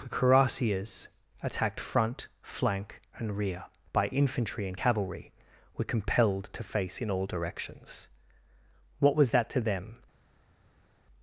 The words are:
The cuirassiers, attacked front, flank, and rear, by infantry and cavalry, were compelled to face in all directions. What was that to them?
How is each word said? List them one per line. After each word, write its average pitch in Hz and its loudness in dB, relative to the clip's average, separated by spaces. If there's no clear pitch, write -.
The - -12
cuirassiers, 127 4
attacked - -2
front, - -2
flank, 101 -4
and 107 -4
rear, 95 -4
by 101 4
infantry 127 0
and 92 -6
cavalry, 92 -2
were 117 -2
compelled 104 2
to - -8
face - -4
in 110 -2
all 95 0
directions. - -8
What 143 4
was 139 6
that 123 2
to 127 0
them? 107 -4